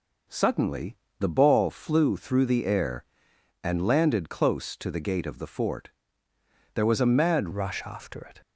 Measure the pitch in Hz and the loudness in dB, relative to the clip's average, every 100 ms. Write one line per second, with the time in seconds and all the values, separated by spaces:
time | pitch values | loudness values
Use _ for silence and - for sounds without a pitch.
0 | _ _ _ - 214 240 101 69 85 - | _ _ _ 0 0 2 -2 -2 -8 -10
1 | _ _ 95 82 147 123 90 - - 156 | _ _ 0 4 6 6 2 -4 -2 2
2 | 147 92 - 127 127 123 90 101 73 62 | 2 0 0 0 2 2 2 0 0 -4
3 | _ _ _ _ _ _ 87 90 95 143 | _ _ _ _ _ _ -2 0 2 2
4 | 165 113 80 - 143 76 - - 101 82 | 2 0 -4 0 0 0 -6 -8 -6 -4
5 | 80 92 76 65 78 - 110 60 - _ | -2 -2 -4 -8 -10 -4 -4 -6 -12 _
6 | _ _ _ _ _ _ _ - 110 113 | _ _ _ _ _ _ _ -2 0 2
7 | 120 123 170 160 92 101 98 - - 101 | 4 4 2 0 -2 -4 -4 -6 -10 -12
8 | - - - - _ | -12 -14 -14 -20 _